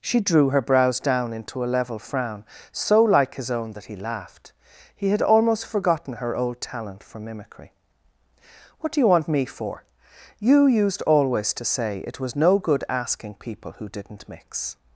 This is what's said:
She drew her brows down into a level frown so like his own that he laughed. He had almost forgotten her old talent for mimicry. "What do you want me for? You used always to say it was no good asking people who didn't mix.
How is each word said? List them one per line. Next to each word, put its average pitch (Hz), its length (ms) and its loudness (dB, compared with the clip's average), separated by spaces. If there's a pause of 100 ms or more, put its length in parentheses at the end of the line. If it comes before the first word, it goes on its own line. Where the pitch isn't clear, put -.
She - 160 0
drew 160 300 4
her 135 140 0
brows 127 360 2
down 127 320 -2
into 113 320 -8
a 123 60 -4
level 123 300 -2
frown 113 440 -6 (280)
so 220 320 4
like 170 320 4
his 123 160 -6
own 113 220 -4
that 101 120 -14
he 107 100 -12
laughed. 98 560 -10 (440)
He 196 140 -2
had 202 120 0
almost 220 460 4
forgotten 170 480 -2
her 120 200 -4
old 123 240 -2
talent 107 440 -10
for - 160 -14
mimicry. 107 540 -14 (1040)
"What 311 120 -6
do - 80 -2
you 254 80 6
want 175 200 4
me 143 180 2
for? 104 380 -10 (560)
You 285 260 6
used 208 380 2
always 135 500 2
to - 120 -10
say 107 380 -4
it - 160 -10
was 131 160 -6
no 170 220 4
good 165 320 0
asking 120 460 -6
people - 380 -10
who 107 140 -10
didn't 101 400 -12
mix. - 480 -10 (200)